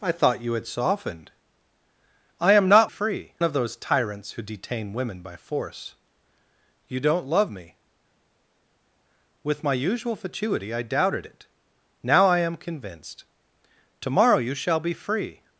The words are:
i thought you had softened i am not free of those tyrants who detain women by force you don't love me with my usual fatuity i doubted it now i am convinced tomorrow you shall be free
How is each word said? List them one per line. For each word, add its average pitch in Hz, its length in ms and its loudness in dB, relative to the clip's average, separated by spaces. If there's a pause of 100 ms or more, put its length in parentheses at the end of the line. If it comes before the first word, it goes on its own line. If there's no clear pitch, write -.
i 190 100 -2
thought 123 300 2
you 120 120 -2
had 113 120 -2
softened 120 640 -4 (1080)
i 180 140 6
am 202 140 6
not 208 220 8
free 170 560 -6
of 160 120 2
those 123 220 0
tyrants 107 560 -2
who 113 100 -10
detain 104 520 -6
women 110 260 -4
by 87 160 -14
force - 600 -8 (880)
you 127 140 -6
don't 151 260 0
love 165 260 0
me 90 280 -14 (1600)
with 147 220 -2
my 143 100 2
usual 214 420 0
fatuity 147 560 -4
i 120 120 -4
doubted 131 420 0
it - 220 -20 (560)
now 160 240 4
i 180 100 4
am 170 180 -2
convinced 110 680 -12 (760)
tomorrow 185 380 4
you 123 160 -2
shall 160 260 0
be 165 140 -4
free 175 480 -6 (180)